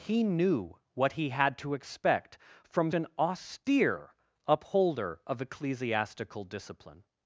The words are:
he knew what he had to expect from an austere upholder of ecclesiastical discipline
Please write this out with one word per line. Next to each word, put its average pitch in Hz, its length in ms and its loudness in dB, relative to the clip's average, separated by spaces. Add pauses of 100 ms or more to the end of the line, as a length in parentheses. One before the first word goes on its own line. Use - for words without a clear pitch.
he 226 180 0
knew 170 560 0 (140)
what 131 200 2
he 156 160 -4
had 135 300 2
to 143 140 -6
expect - 640 -2 (260)
from 160 300 0
an 165 140 -2 (100)
austere 165 960 0 (300)
upholder 147 800 2
of 127 160 -6
ecclesiastical 117 1000 -4
discipline 95 600 -14 (220)